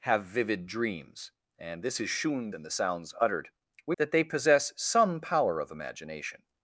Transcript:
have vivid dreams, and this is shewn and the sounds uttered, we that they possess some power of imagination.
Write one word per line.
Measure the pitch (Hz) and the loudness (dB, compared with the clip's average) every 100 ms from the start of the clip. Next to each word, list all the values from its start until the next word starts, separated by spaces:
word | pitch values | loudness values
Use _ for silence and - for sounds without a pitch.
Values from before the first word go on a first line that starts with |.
have | 127 110 | 2 0
vivid | 92 110 110 101 90 | 2 -2 0 -2 -4
dreams, | 110 117 87 67 - - _ _ _ | -4 -2 -4 -12 -16 -18 _ _ _
and | 85 85 | -10 -6
this | 117 - | -6 -4
is | 104 | -4
shewn | - 160 139 110 | -2 -2 -2 -4
and | 85 | -8
the | 78 | -8
sounds | - 98 87 80 - | -2 0 -2 -6 0
uttered, | 117 87 - _ _ _ - | 2 2 -6 _ _ _ -6
we | 175 | -2
that | 147 | 2
they | 165 | 2
possess | 160 147 143 143 - - | 2 2 6 6 6 -6
some | - 233 214 165 | 0 4 4 2
power | - 165 113 82 | 0 2 2 0
of | 71 | -4
imagination. | 78 69 - 78 78 - - _ _ | -8 -10 -10 -12 -10 -10 -12 _ _